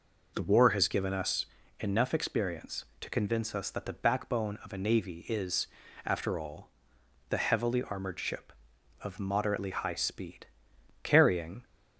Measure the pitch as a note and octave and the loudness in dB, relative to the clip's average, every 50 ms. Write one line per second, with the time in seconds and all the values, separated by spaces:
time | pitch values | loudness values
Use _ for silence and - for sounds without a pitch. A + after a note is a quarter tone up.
0 | _ _ _ _ _ _ _ - F2+ F#2+ G2+ A#2 B2+ A2+ - G#2 - - - G2+ | _ _ _ _ _ _ _ -6 2 4 6 8 8 6 6 4 0 2 2 0
1 | F#2+ F#2+ F#2+ F#2+ F#2 - - - - _ - - - - - - - G2+ G2 G#2+ | 0 0 -2 -2 -2 -2 -4 -4 -6 _ -16 -20 -20 -20 -10 -6 -2 0 2 2
2 | B2+ - - D#3 - - - B2 G2+ F#2 E2+ E2 - - - - - - _ - | 2 2 0 -4 -4 -2 -2 0 0 0 -4 -6 -10 -10 -10 -12 -12 -14 _ -14
3 | - - - - G#2+ G2+ A2+ A#2 A#2 - - G2+ F#2+ - - - - - F2 - | -12 -2 0 0 0 2 0 0 -2 -2 -4 -6 -6 -4 -8 -6 -6 -6 -10 0
4 | - A#2 C3 C3 - _ B2+ A#2 A2 G#2 G2+ - - - G#2+ F#2+ F#2+ G#2+ A#2 A2+ | 0 2 2 2 -2 _ -2 -2 -2 -2 -4 -8 -10 -8 -6 -4 0 2 2 2
5 | F#2 G2 E2+ E2+ F2+ - A2+ G#2+ F#2+ F2+ - - - - - - - - - - | 0 -2 -10 -10 -6 -4 -2 -2 -2 -2 -2 -4 -4 -6 -12 -20 -20 -20 -20 -10
6 | - - G2+ - - A2 F#2 E2 D#2 D2+ D2+ E2+ - _ _ _ _ _ _ _ | -4 -4 -4 -2 -2 -2 -2 -2 -4 -8 -10 -12 -16 _ _ _ _ _ _ _
7 | _ _ _ _ _ _ - F#2+ - - B2 G#2+ A#2 A#2+ A#2+ B2 - - G2+ F#2+ | _ _ _ _ _ _ -4 -2 0 0 0 0 2 0 0 0 -2 -2 -6 -4
8 | F#2+ F#2+ F2+ - - - - - - - - - - _ _ _ _ _ _ - | -4 -6 -6 -6 -6 -6 -6 -8 -10 -20 -20 -20 -20 _ _ _ _ _ _ -10
9 | - G2+ F#2 - G2 G2 G2 G2+ G#2 G#2+ G#2 - G2+ F#2+ F#2 - - F2+ F2 - | -10 -8 -6 -4 -2 0 0 2 2 0 -2 -2 -4 -4 -4 -4 -4 -4 -4 -4
10 | - - - - F#2+ F2 - - - - _ _ - _ - - - - - - | -6 -6 -6 -8 -10 -10 -10 -16 -20 -20 _ _ -20 _ -20 -20 -20 -20 -20 -12
11 | - - - D#3 D3+ A#2 F#2 F2 D#2+ E2 F#2+ A#2+ - _ _ _ _ _ _ | 0 6 8 8 8 8 6 2 -2 -6 -10 -12 -14 _ _ _ _ _ _